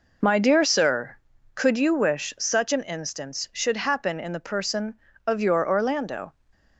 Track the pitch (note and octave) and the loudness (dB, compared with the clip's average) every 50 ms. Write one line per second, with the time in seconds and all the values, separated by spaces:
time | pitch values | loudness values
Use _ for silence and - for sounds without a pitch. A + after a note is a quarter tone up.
0 | _ _ _ _ - G#3 G#3 G#3 G#3 B3+ D4 D#4+ D#4 - - G3 E3 D3 B2+ A#2+ | _ _ _ _ 2 4 4 4 6 6 6 6 4 4 2 2 4 2 2 0
1 | A#2+ - - _ _ _ _ - _ - _ - - C4 A3+ A#3 C4+ D#4 E4 C#4+ | -4 -8 -16 _ _ _ _ -20 _ -18 _ 0 2 2 2 4 2 2 2 2
2 | G#3+ D#3+ D3 D3 - - - - - - B3 A3 A#3 - C#4+ C4+ - - E3+ D#3+ | 2 2 0 0 -4 -10 -8 -6 -4 0 0 0 0 0 -2 -2 -2 -6 -8 -8
3 | D#3 - - - C#3+ C#3 C3+ - - - _ - - A#3+ A3+ G#3+ G3+ C4+ C#4+ C4+ | -8 -10 -8 -10 -10 -10 -10 -10 -12 -10 _ -4 -2 -2 -2 -2 -2 -2 -2 -2
4 | - F#3 E3 D#3+ C#3 F3 F3 E3 _ - G#3 G3+ F#3+ - - G#3 G#3+ A3 A3+ _ | -2 -4 -4 -4 -6 -6 -8 -8 _ -4 -6 -4 -4 -2 -4 -4 -4 -6 -8 _
5 | _ _ _ _ _ A3+ A3+ G#3+ G#3+ F#3+ E3+ E3 - - F#3+ G3+ A3 B3+ C#4+ D4+ | _ _ _ _ _ -2 -2 0 2 2 2 2 2 2 0 2 2 0 -2 -2
6 | B3+ F3+ B2+ F#2+ F#2+ F#2 _ _ _ _ _ _ _ _ _ | -4 -6 -6 -8 -8 -10 _ _ _ _ _ _ _ _ _